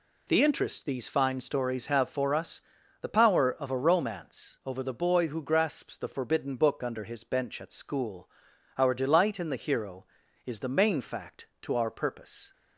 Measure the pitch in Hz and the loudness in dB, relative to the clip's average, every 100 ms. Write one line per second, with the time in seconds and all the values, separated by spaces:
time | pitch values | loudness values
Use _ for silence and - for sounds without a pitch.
0 | _ _ - 190 294 294 123 - - 127 | _ _ 0 4 4 2 -2 -2 -4 -4
1 | - 143 131 131 - 139 127 131 - 143 | 0 2 2 0 -2 -2 -2 -2 2 2
2 | 127 - 139 151 170 - _ _ _ _ | 2 0 0 0 -2 -8 _ _ _ _
3 | 160 214 226 175 127 - 131 127 147 180 | -2 4 4 6 2 0 -4 2 4 2
4 | 127 95 82 - - - 135 127 127 117 | 0 -8 -10 -8 -8 -8 -8 -6 -6 -2
5 | 175 180 165 156 143 160 160 - - - | 2 2 0 -4 0 0 0 -4 -6 -8
6 | 120 - 120 156 135 127 151 143 123 110 | -6 -6 0 0 0 2 2 2 -6 -6
7 | 101 117 - 127 123 - 98 - - 139 | -8 -10 -4 -4 -4 -10 -6 -6 -2 -2
8 | 117 92 - _ _ _ _ - 131 123 | -2 -6 -16 _ _ _ _ 2 2 2
9 | 135 156 214 202 170 131 - 127 104 92 | 4 6 4 0 -4 -4 0 -2 -2 -12
10 | _ _ _ _ - 113 127 139 220 160 | _ _ _ _ -8 -4 -2 2 2 2
11 | - 110 85 - - _ - 120 113 - | -4 -8 -10 -18 -20 _ -4 0 0 -2
12 | 143 - - - - _ _ | -4 -4 -10 -8 -10 _ _